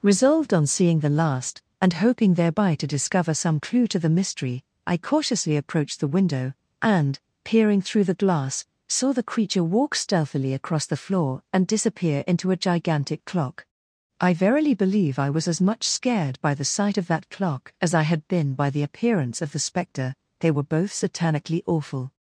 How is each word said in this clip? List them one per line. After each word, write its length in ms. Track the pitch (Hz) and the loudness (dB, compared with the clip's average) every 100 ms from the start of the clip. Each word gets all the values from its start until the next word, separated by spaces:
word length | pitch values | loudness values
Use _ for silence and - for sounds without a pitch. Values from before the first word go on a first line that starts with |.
Resolved 480 | 202 190 262 320 285 | 4 4 4 4 2
on 140 | 175 | 2
seeing 360 | 143 - 175 160 | 2 2 2 2
the 100 | 147 | 2
last, 500 | 147 160 131 - - _ _ | 0 0 -2 -6 -12 _ _
and 140 | 185 | 0
hoping 400 | 165 220 247 208 | 2 0 4 2
thereby 400 | 175 170 160 202 | 4 2 2 0
to 140 | 156 139 | 0 -4
discover 480 | 143 - 185 165 | -4 -2 -2 0
some 240 | 151 170 156 | -2 0 -2
clue 280 | - 247 233 | 0 0 0
to 100 | 190 | 0
the 100 | 156 | 2
mystery, 540 | 165 190 - 127 123 _ _ | 2 0 -4 -6 -6 _ _
I 140 | - 175 | -4 -4
cautiously 580 | - 302 294 214 170 147 | 0 -2 0 -2 0 -2
approached 440 | - 165 143 - | 0 -2 -2 -4
the 60 | 147 | -2
window, 460 | 175 185 135 127 - _ _ | 0 0 0 -6 -8 _ _
and, 360 | 220 190 143 135 _ _ | 0 2 2 -2 _ _
peering 360 | - 226 214 202 | 0 2 4 2
through 240 | - 214 | 2 0
the 160 | 190 180 | 0 2
glass, 460 | 196 165 131 - - _ _ | 2 2 -2 -8 -12 _ _
saw 240 | - 262 | -2 0
the 120 | 262 | 0
creature 400 | - - 196 196 | -2 -2 0 0
walk 320 | 165 208 294 | 2 0 0
stealthily 580 | - - 180 147 139 135 | -4 0 0 0 -2 -2
across 320 | 135 - 156 | -4 -2 -4
the 160 | - 151 | -2 -6
floor 400 | - 190 143 131 _ | -2 0 0 -4 _
and 160 | 190 185 | 0 2
disappear 560 | 214 208 - 170 143 - | 0 -2 -2 0 0 0
into 240 | 175 185 | 0 0
a 120 | 180 | 0
gigantic 600 | 190 170 175 151 139 151 | 0 0 0 -2 -2 -8
clock. 400 | - 180 135 - - _ _ _ _ _ | -4 -4 -4 -6 -20 _ _ _ _ _
I 140 | 180 | 0
verily 400 | 170 190 285 302 | 2 2 2 2
believe 440 | 208 190 208 160 135 | 2 2 2 0 0
I 120 | 139 | 0
was 160 | 156 175 | 0 -2
as 160 | 165 | 2
much 200 | 190 220 | 0 0
scared 540 | - - 254 226 143 127 | -4 -2 0 0 -2 -2
by 100 | 151 | -2
the 160 | 143 135 | -2 -4
sight 300 | - 202 202 | -2 0 -2
of 80 | 175 | -2
that 240 | 160 - | -4 -4
clock 420 | - 190 135 - _ | -4 -4 -4 -10 _
as 140 | 175 | 0
I 80 | 165 | 2
had 260 | 156 165 _ | 2 0 _
been 240 | 180 143 | 0 0
by 160 | 131 143 | 0 0
the 140 | 143 | 0
appearance 580 | 147 - 240 208 127 - | -4 -2 0 0 -2 -4
of 120 | 151 | -6
the 60 | 151 | -6
spectre 560 | - 180 180 - 127 131 _ _ | -4 -6 -6 -6 -6 -8 _ _
they 100 | 170 | 0
were 120 | 147 | 0
both 300 | 143 160 196 | 0 -2 -2
satanically 680 | - 196 - 165 147 - 165 | -4 -6 -2 0 0 -2 -4
awful. 480 | - 165 147 135 131 _ _ | 0 -2 -2 -8 -8 _ _